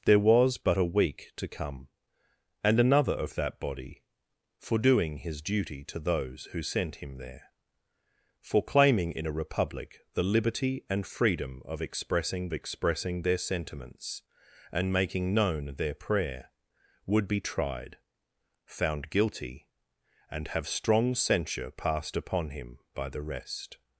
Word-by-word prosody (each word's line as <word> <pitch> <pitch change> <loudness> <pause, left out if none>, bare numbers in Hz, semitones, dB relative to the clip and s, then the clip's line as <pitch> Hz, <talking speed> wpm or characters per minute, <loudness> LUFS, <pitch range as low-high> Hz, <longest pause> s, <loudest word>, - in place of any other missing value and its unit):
There 105 -1 +9
was 120 +4 +6
but - - +2
a 85 -2 +2
week 85 -8 +1
to - - -5
come, 70 -4 -8 0.8
and 110 +2 +5
another 135 +3 +6
of - - -5
that - - -2
body, 70 -2 -7 0.6
for 115 - -1
doing 110 - +4
his 75 -1 -7
duty 80 -6 -2
to - - -7
those 65 -1 -2
who - - -3
sent - - -2
him 70 -2 -10
there; 65 0 -13 0.9
for 105 - +2
claiming 135 - +5
in 80 -1 -5
a - - -1
Republic 80 +1 -4
the - - +1
Liberty 115 +6 +1
and 100 0 -1
Freedom 65 0 0
of - - -7
expressing 90 +1 -2
expressing 85 +3 -2
their 90 0 +3
sentiments, 75 -10 -5 0.5
and 95 +2 0
making 95 0 +1
known 80 -10 +1
their 75 +1 -2
prayer; 80 - -2 0.5
would 105 0 +2
be 105 0 0
tried, 70 -8 -4 0.7
found 75 0 -2
guilty, 90 - -1 0.6
and 75 0 -6
have - - -3
strong 115 +3 +3
censure 85 - +1
passed 75 -1 -3
upon 85 -5 -2
him - - -11 0.2
by - - -4
the - - -7
rest. 75 +1 -7
85 Hz, 140 wpm, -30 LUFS, 75-105 Hz, 0.9 s, There